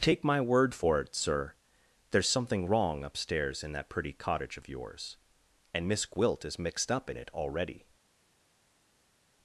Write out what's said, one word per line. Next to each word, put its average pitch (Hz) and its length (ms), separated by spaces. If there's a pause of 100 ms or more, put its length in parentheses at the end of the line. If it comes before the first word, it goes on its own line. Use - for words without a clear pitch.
Take 170 220
my 143 180
word 123 320
for 80 260
it, 67 160
sir, 71 380 (560)
there's 98 180
something 117 400
wrong 90 380
upstairs 71 640
in 76 80
that 71 160
pretty 73 240
cottage 73 440
of 69 120
yours; 62 480 (580)
and 85 140
Miss 104 160
Gwilt 85 400
is 73 120
mixed - 320
up 127 200
in - 80
it - 160
already!" 80 560 (1600)